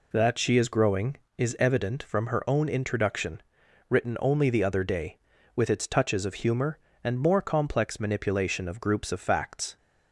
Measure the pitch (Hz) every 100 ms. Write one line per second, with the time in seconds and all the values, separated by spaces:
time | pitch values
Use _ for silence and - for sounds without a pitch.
0 | _ 110 113 - - 123 117 117 107 95
1 | 117 143 _ - 120 - 127 139 98 135
2 | - 104 113 123 - 143 151 131 131 117
3 | 107 - 87 78 _ _ _ _ _ 120
4 | 117 117 135 147 139 117 95 95 92 90
5 | 80 - _ _ _ - 113 107 - -
6 | - 104 98 - 117 120 147 - _ _
7 | 120 123 151 190 - 156 147 - 110 -
8 | 104 104 - 98 95 - 90 98 104 104
9 | - 90 - 85 76 - - - _ _
10 | _